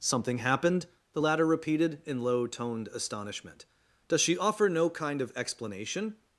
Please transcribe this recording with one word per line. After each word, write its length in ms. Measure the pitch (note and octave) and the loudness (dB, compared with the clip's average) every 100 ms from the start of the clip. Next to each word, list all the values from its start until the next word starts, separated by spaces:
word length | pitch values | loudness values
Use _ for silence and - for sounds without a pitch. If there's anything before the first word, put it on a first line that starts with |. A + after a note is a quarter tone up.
'Something 360 | - C3 A#2+ B2 | 2 0 0 0
happened?' 480 | B2 C3+ F3 F3+ - _ _ | 2 4 4 2 -2 _ _
the 80 | D#3 | 0
latter 260 | D#3 D#3+ | 2 4
repeated, 560 | D#3+ D#3+ D#3 D#3 E3 D3+ | 4 2 2 2 2 0
in 160 | - C3 | -6 -2
low 260 | A#2+ B2 A#2+ | 0 2 0
toned 400 | - A#2+ A2+ G#2 | -4 -6 -4 -6
astonishment. 760 | A#2+ - G#2+ G#2 - F2 - - _ _ _ _ | -8 -6 -6 -8 -10 -14 -20 -20 _ _ _ _
'Does 140 | D#3 | 2
she 160 | D#3+ E3+ | 4 2
offer 320 | G#3 G#3 G3+ | 0 2 2
no 200 | E3 E3+ | 4 0
kind 320 | D#3+ D3+ C#3+ | 0 -4 -4
of 140 | B2 | -4
explanation?' 800 | B2+ A#2+ - A2 G2 A2 F3+ A3 G#3+ _ | -4 -6 -6 -10 -8 -8 -6 -6 -8 _